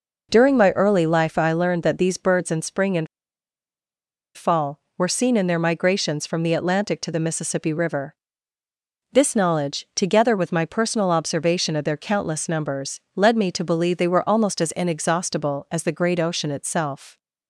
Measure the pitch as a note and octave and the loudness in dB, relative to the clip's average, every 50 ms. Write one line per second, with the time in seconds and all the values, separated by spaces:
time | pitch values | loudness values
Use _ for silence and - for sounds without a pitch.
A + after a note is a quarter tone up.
0 | _ _ _ _ _ _ - A3 B3+ C#4 C#4 B3 G3+ F#3 - - F#3+ G#3 G#3 F3+ | _ _ _ _ _ _ 4 6 6 6 6 6 4 4 4 4 2 4 4 2
1 | E3 D#3+ E3+ E3 D#3+ D#3 - F3+ D#3 D#3+ E3 E3 F3 F3+ F3+ E3+ D#3+ E3 - - | 2 4 2 2 2 0 0 0 0 2 2 0 0 0 0 0 0 0 0 2
2 | F#3 F#3 F3 - _ F#3+ F#3 F3+ F3+ - E3+ D#3+ - - _ - G3 G3 F#3 E3 | 0 0 0 0 _ 2 2 2 0 -2 -4 -4 -4 -6 _ -2 -2 0 0 -2
3 | D#3+ - _ _ _ _ _ _ _ _ _ _ _ _ _ _ _ _ _ _ | -4 -6 _ _ _ _ _ _ _ _ _ _ _ _ _ _ _ _ _ _
4 | _ _ _ _ _ _ _ - - F#3+ E3+ D#3+ D3 C#3+ D3+ _ _ _ _ - | _ _ _ _ _ _ _ -6 0 0 2 2 0 -2 -6 _ _ _ _ -4
5 | F3+ F3 - - B3 B3+ B3 G#3+ F3+ F3 E3+ E3 E3 E3 E3+ - - F#3 F#3+ G3 | -2 -2 0 0 0 2 2 2 2 0 0 0 0 0 -2 2 2 0 0 0
6 | - - D3+ D3 - - - E3 E3 E3 E3 D3+ - F3+ F3+ G3 G#3 - E3 - | -2 -4 -4 -4 -4 -4 -4 -2 0 0 0 0 0 0 0 0 0 -2 -4 -6
7 | - - D#3+ E3 D#3+ D#3+ D#3+ - E3+ - - D#3+ - E3 D3+ D#3 E3+ D#3 D#3 C#3+ | -6 -6 -4 -2 -2 -2 -4 -6 -6 -6 -6 -2 -2 -2 -2 0 -2 -2 -2 -6
8 | C3+ D3 _ _ _ _ _ _ _ _ _ _ _ _ _ _ _ _ _ _ | -6 -8 _ _ _ _ _ _ _ _ _ _ _ _ _ _ _ _ _ _
9 | _ _ - B3 D4 - - A3 F#3+ F3 E3 D#3 C#3+ C#3 - - - _ _ - | _ _ 2 2 2 4 2 0 2 2 2 0 -2 -4 -6 -8 -12 _ _ -4
10 | G#3 F3 G#3+ G#3+ A#3 B3+ A#3 F#3 F3 - - E3 E3 - - - A3+ - - A#3 | -2 4 4 4 4 4 2 0 0 0 0 -2 -2 -2 -2 -2 -2 0 0 0
11 | G3 F3+ E3+ E3 D#3+ - - D#3+ D3 E3+ F3 F3 - - D#3+ D3+ D3 D#3+ D3+ - | 0 2 0 0 0 -2 -4 0 0 0 0 0 -2 -2 -2 -2 -2 -2 -4 -6
12 | - - G#3+ G3+ - E3 D#3 D3+ - - E3 D#3 D#3 D3 C#3 C#3 C#3 - - - | -2 -2 -2 -2 -2 -4 -6 -6 -4 -2 -2 -2 -2 -4 -6 -6 -6 -8 -10 -12
13 | _ _ _ F#3 F#3+ A3 A#3+ A3+ G3+ F3+ - - F3 D#3+ E3+ E3 F3 F3 F3+ - | _ _ _ 2 4 4 4 4 0 -2 -2 -4 -2 -2 0 0 0 -2 0 0
14 | F3+ F3 F3+ F3 - - G#3 A3+ A3 G3 - - E3+ D#3+ - - F3+ F3 D#3+ D#3 | 0 2 2 2 2 2 2 2 2 0 0 -2 -4 -4 -2 -4 -4 -4 -4 -2
15 | - F3+ E3 F3 E3+ - - E3 D#3 D3 C#3+ C#3+ - _ E3+ E3 - F3 D3+ - | -2 -2 -2 -2 -2 -4 -4 -4 -2 -2 -4 -6 -6 _ -6 -4 -4 -4 -2 0
16 | F3 F3 F3+ F3 D#3+ E3+ F3 - - D3+ C#3+ - - - - F3+ D#3 C#3+ C3+ - | 0 0 0 0 -2 -2 -2 -4 -4 -4 -6 -6 -8 -4 -4 -2 -2 -2 -6 -10
17 | - - - _ _ _ _ _ _ | -14 -20 -20 _ _ _ _ _ _